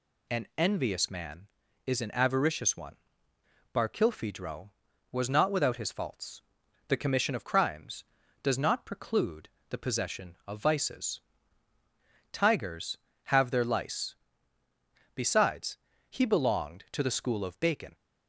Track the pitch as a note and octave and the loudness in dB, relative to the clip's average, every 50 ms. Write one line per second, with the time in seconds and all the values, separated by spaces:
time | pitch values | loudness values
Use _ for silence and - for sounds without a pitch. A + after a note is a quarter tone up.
0 | _ _ _ _ _ _ A#2+ A#2 A2 - _ - E3 G3 G#3 F3+ C#3 A2 F#2 E2+ | _ _ _ _ _ _ -4 -4 -4 -6 _ 0 2 2 2 2 2 0 0 0
1 | - - F#2+ F2 E2+ D2+ D2+ E2+ G2 _ _ _ _ _ _ _ _ - C3 - | -2 -4 -4 -8 -6 -8 -10 -14 -18 _ _ _ _ _ _ _ _ -4 -2 -2
2 | A#2 G#2 - A#2+ B2+ B2+ B2 C3+ C#3 D#3 - - A#2 - - - D2+ C#2+ - _ | -2 -4 0 2 2 2 4 2 2 2 0 2 0 0 0 0 -8 -12 -14 _
3 | _ _ _ _ _ _ _ _ _ _ _ _ _ _ _ A#2+ A2+ A2 - - | _ _ _ _ _ _ _ _ _ _ _ _ _ _ _ 0 0 0 2 2
4 | G#3+ A#3+ A3 - - G#2 F2+ - F#2+ D#2+ D2+ D#2+ F#2 G#2 _ _ _ _ _ _ | 2 2 2 0 -6 -6 -6 -6 -8 -8 -8 -8 -12 -18 _ _ _ _ _ _
5 | _ _ - B2+ B2+ A#2+ C3+ D3 F3 G3 G3 F#3 D3+ C3 A#2 - G#2+ - - - | _ _ -2 -2 0 2 4 4 4 4 2 2 2 2 0 0 -6 -8 -4 -6
6 | F#2 - - _ - - - - _ _ _ _ _ _ _ _ _ - C#3+ - | -6 -6 -6 _ -16 -14 -14 -18 _ _ _ _ _ _ _ _ _ -2 -2 0
7 | - C#3+ C3 C3 - - C3+ A#2 - - - G3 F3 G#2 D#2 D#2 D#2+ - - - | 2 0 0 0 0 -2 -4 -6 -6 2 2 2 2 2 -2 -8 -14 -16 -16 -18
8 | - _ _ _ _ _ _ _ - C#3 B2+ B2+ C#3 E3 A3+ - _ - G3+ - | -18 _ _ _ _ _ _ _ 0 0 0 2 2 2 0 0 _ -10 -10 -10
9 | - - - D#3+ A#2 F#2 D#2 D#2 - - _ _ _ _ - - - C3 A2+ A2 | -6 0 2 2 2 2 -4 -12 -16 -20 _ _ _ _ -10 -4 -4 -2 0 0
10 | G2 F2 - - F#2+ F2+ F2 _ _ - G#2+ G#2 - D3+ D#3 D3 - - - - | -2 -2 -6 -10 -12 -14 -16 _ _ -10 -10 0 2 2 2 2 -2 -4 -6 -6
11 | - - - - _ _ _ _ _ _ _ _ _ _ _ _ _ _ _ _ | -8 -8 -8 -8 _ _ _ _ _ _ _ _ _ _ _ _ _ _ _ _
12 | _ _ _ _ _ _ - - G3 G#3+ A3+ C#3 G#2+ F2+ E2 E2 - - - _ | _ _ _ _ _ _ -2 2 4 4 4 2 -2 -6 -8 -8 -10 -10 -12 _
13 | _ _ _ _ _ - C#3 C3+ C3+ B2 B2+ B2+ A#2+ A#2 A#2 G2 - - - - | _ _ _ _ _ 4 4 4 4 4 2 0 2 2 0 0 0 -4 -8 -8
14 | - - - _ _ _ _ _ _ _ _ _ _ _ _ _ _ _ _ _ | -8 -10 -12 _ _ _ _ _ _ _ _ _ _ _ _ _ _ _ _ _
15 | _ _ _ - A#2+ - - A3 G3+ A2+ D2+ - - - - _ _ _ _ _ | _ _ _ -4 -2 2 4 4 4 4 2 -4 -10 -10 -10 _ _ _ _ _
16 | _ _ - - B3+ A3 A3 D#3 C3+ A#2+ G#2 F2+ D2+ D2 E2 - - _ - - | _ _ -2 0 2 4 4 4 4 4 2 2 -2 -4 -10 -16 -16 _ -4 -2
17 | C3+ C3 - - - B2+ A2+ G#2 G2 F#2 - _ - E3+ D#3 _ - - - _ | 0 0 0 0 0 0 0 0 -2 -4 -2 _ 0 0 0 _ -8 -16 -16 _
18 | _ _ _ _ _ | _ _ _ _ _